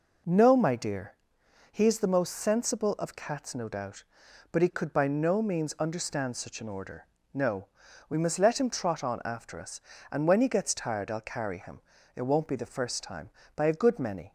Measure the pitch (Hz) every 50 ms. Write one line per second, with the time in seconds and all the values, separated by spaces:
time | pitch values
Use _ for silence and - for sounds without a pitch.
0 | _ _ _ _ _ 170 175 196 226 254 262 262 214 143 123 113 - 107 101 95
1 | - - _ _ _ _ _ _ _ _ _ _ - _ _ - 208 226 214 -
2 | - 185 185 180 175 - - - - 214 214 233 233 - 254 214 220 208 190 -
3 | - - - - - - 151 143 - - - 127 117 107 104 101 101 98 - -
4 | - _ _ - - - - - - _ - 165 175 180 _ - 175 147 _ 151
5 | 139 139 143 151 156 165 185 214 226 208 180 165 156 147 - - 156 160 160 180
6 | - - - 147 135 127 120 - - - - - 117 110 98 95 95 - 80 82
7 | - _ _ _ _ _ - 135 139 120 104 95 95 _ _ _ - - - -
8 | - _ 156 156 165 170 - - 185 233 240 - 269 233 - - - 180 160 156
9 | - 127 117 - - - 117 113 - - - 82 87 - - - _ - - -
10 | - - - 139 151 165 185 220 262 262 - 202 - - - - - 123 113 104
11 | 98 101 110 110 - - - 127 113 101 90 87 - - 71 - _ _ _ -
12 | - _ _ - 127 127 143 160 156 - 143 120 120 - - - 123 120 - -
13 | - - 98 80 78 107 _ - - - _ - 151 160 160 - 233 240 - -
14 | 135 107 98 90 76 -